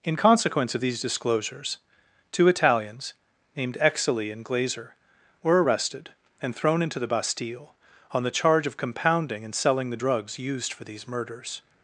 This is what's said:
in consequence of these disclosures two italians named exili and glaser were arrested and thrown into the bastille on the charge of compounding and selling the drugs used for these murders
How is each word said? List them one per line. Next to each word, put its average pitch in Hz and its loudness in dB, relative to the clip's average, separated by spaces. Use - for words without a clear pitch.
in 160 -2
consequence 170 4
of 117 -2
these 123 -2
disclosures 117 -2
two 175 6
italians 120 2
named 123 -4
exili 117 0
and 113 -12
glaser 123 -4
were 175 4
arrested 135 0
and 127 -6
thrown 160 2
into 147 -4
the 120 -2
bastille 120 -4
on 127 0
the 123 0
charge 160 2
of 127 -6
compounding 135 -2
and 110 -12
selling 131 0
the 120 -6
drugs 117 -2
used 131 -6
for - -16
these 107 -14
murders 120 -10